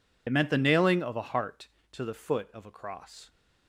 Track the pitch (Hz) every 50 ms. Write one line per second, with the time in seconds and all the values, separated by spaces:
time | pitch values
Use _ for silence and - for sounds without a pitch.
0 | _ _ _ _ _ 120 127 143 151 147 151 135 135 143 151 165 185 185 180 180
1 | 151 120 110 113 - - - 123 110 98 - _ - _ _ _ _ _ - -
2 | 127 113 110 - - - 147 113 98 - - 113 95 104 - - - 101 98 85
3 | - - - - - _ _ _ _ _ _ _ _